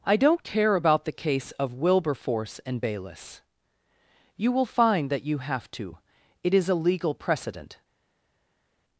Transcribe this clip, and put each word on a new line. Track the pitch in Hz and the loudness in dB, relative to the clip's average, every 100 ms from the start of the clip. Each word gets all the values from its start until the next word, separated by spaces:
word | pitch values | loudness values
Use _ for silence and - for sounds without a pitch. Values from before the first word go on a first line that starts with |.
"I | - 202 | 2 4
don't | 277 339 | 4 2
care | - 220 214 190 | 0 0 2 2
about | 156 156 | 4 2
the | - | 0
case | - 160 160 - | -4 -2 -2 -4
of | - 139 | -4 -4
Wilberforce | 123 170 185 156 139 - 113 110 - | 0 2 2 2 -4 -2 -2 -4 -10
and | - 123 | -6 -4
Bayliss..." | 113 104 92 85 - - _ _ _ _ _ _ _ _ _ | -4 -4 -8 -14 -18 -20 _ _ _ _ _ _ _ _ _
"You | - 226 | -4 -2
will | 254 254 | 0 0
find | - 233 190 139 | 2 4 4 0
that | 135 | -2
you | 135 147 | -2 -4
have | 131 131 - | -2 -6 -6
to. | - 95 82 _ _ _ _ | -10 -10 -12 _ _ _ _
It | 180 | 2
is | 190 175 | 2 2
a | |
legal | 175 165 185 170 | 2 2 2 -2
precedent." | 131 - 156 - 92 73 - _ _ _ _ _ _ _ _ _ _ _ | -4 -2 -2 -2 -10 -16 -20 _ _ _ _ _ _ _ _ _ _ _